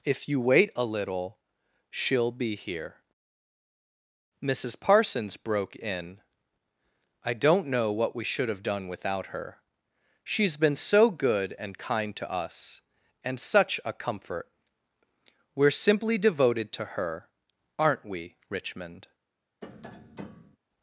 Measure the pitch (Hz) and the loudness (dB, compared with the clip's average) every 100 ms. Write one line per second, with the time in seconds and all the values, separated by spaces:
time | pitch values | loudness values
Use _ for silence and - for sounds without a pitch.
0 | - 135 - 143 123 135 139 - 120 107 | -2 -4 -2 0 4 4 4 0 -2 -2
1 | 98 92 92 - _ _ _ _ _ - | -2 -4 -6 -10 _ _ _ _ _ -4
2 | - 127 120 123 120 104 - 82 80 - | 0 2 0 -2 -4 -4 -6 -6 -8 -14
3 | _ _ _ _ _ _ _ _ _ _ | _ _ _ _ _ _ _ _ _ _
4 | _ _ _ _ 139 131 127 - - 208 | _ _ _ _ -2 -2 -2 -4 4 4
5 | 220 120 104 - 113 104 95 - 110 90 | 4 -2 -4 -8 -2 -2 -2 -8 -6 -6
6 | 87 101 _ _ _ _ _ _ _ _ | -8 -16 _ _ _ _ _ _ _ _
7 | _ _ 120 117 143 190 143 127 110 104 | _ _ -6 2 4 4 2 0 0 0
8 | 113 117 113 - 123 98 104 101 92 90 | 0 -2 -6 -2 -2 -2 -4 -4 -6 -6
9 | 98 98 90 85 87 - _ _ _ _ | -4 -4 -6 -8 -10 -14 _ _ _ _
10 | _ _ - - 202 147 151 143 - 208 | _ _ -6 0 0 4 2 2 4 6
11 | 233 170 131 104 95 95 101 95 - 113 | 6 4 0 0 -2 -6 -10 -10 -4 -2
12 | 107 - - 90 82 - - - _ _ | -2 -6 -6 -4 -4 -8 -10 -12 _ _
13 | _ _ 131 131 - 208 - - 113 - | _ _ -8 -4 2 4 4 -2 -6 -6
14 | - 104 - 87 - _ _ _ _ _ | -6 -8 -8 -8 -8 _ _ _ _ _
15 | _ _ _ _ _ - 143 - - 208 | _ _ _ _ _ 2 4 6 4 4
16 | 220 226 214 147 127 117 107 - 107 - | 2 2 2 4 4 4 -4 -6 -6 -4
17 | 87 82 - _ _ _ _ - 156 131 | -4 -6 -12 _ _ _ _ 0 2 2
18 | 104 90 85 _ _ 95 - 92 87 87 | -4 -8 -8 _ _ -8 -6 -10 -12 -14
19 | - _ _ _ _ _ - - - - | -20 _ _ _ _ _ -18 -16 -18 -18
20 | - - - - - _ _ _ | -20 -16 -16 -16 -20 _ _ _